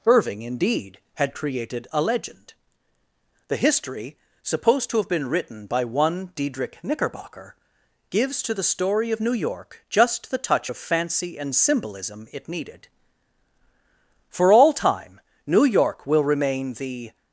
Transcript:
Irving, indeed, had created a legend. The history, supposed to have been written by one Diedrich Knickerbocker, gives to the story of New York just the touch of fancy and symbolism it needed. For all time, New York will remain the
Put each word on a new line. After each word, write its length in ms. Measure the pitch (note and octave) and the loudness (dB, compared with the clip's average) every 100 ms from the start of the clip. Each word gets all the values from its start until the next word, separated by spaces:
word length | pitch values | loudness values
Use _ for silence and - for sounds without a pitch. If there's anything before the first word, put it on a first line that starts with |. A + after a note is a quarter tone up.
Irving, 360 | - B3 A#2+ G#2 | 6 4 4 -6
indeed, 580 | A#2 A#2+ G#3 G#3 G2 - _ | -8 0 0 0 -6 -20 _
had 180 | - C#3+ | -2 -2
created 540 | - D3 C3 A2+ B2 - | -2 -4 -4 -6 -8 -4
a 80 | D3+ | -2
legend. 520 | F3 A#3+ - - - _ _ _ _ _ _ _ _ _ _ | 0 -2 -6 -18 -20 _ _ _ _ _ _ _ _ _ _
The 100 | B2+ | 0
history, 600 | - - - B2 B2 _ _ _ | 2 0 -4 -10 -10 _ _ _
supposed 480 | - D#3 - C4+ - | -6 0 2 2 0
to 60 | A3+ | -4
have 100 | F#3 | -2
been 200 | E3+ C3 | -2 0
written 380 | E3 - A2 G#2 | -2 -4 -14 -4
by 180 | B2 | -2
one 480 | A#2+ B2 D#3 F3 F#3 | 0 0 0 0 -8
Diedrich 440 | - C#3+ C3 B2 - | -4 -4 -4 -6 -6
Knickerbocker, 720 | F#3 D4+ B2 - - - - - _ _ _ _ _ | -6 -2 -2 -4 -14 -16 -18 -20 _ _ _ _ _
gives 320 | G3 C4 C4+ | -2 0 -4
to 120 | - | -6
the 80 | G#3+ | -4
story 480 | - - F#3 G#3 A#3 | -4 -2 0 0 -2
of 100 | A3 | -2
New 120 | A3+ | -2
York 500 | A#3+ C#3+ F2+ F#2 - _ | -2 -2 -4 -12 -20 _
just 420 | G3+ A#3+ - - | 2 2 2 -6
the 80 | C4 | -6
touch 320 | - C#3+ - | 0 0 0
of 100 | A#2+ | -10
fancy 600 | - E3 E3+ - F3 D3+ | -2 -2 -2 -4 -6 -6
and 180 | C#3+ | -4
symbolism 720 | B2+ - C#4+ A#2 G2 F#2 G#2 A2 | 0 2 0 -2 -8 -10 -12 -12
it 160 | C#3+ - | -12 -8
needed. 400 | F3 C3 E2+ - _ _ _ _ _ _ _ _ _ _ _ _ _ _ | -8 -8 -14 -20 _ _ _ _ _ _ _ _ _ _ _ _ _ _
For 240 | - F3+ | 2 6
all 200 | A3 D4+ | 8 8
time, 480 | - E3+ G2 E2+ F#2+ _ _ - | 6 0 0 -8 -20 _ _ 2
New 180 | F3+ | 4
York 420 | C#4 G3 B2 - C#3 | 6 4 2 -2 0
will 180 | D3+ | 2
remain 500 | C#3+ D3 C#3 C3+ C3+ | 2 2 0 -2 -6
the 400 | A#2+ C3+ B2 A2+ _ _ | -6 -8 -8 -12 _ _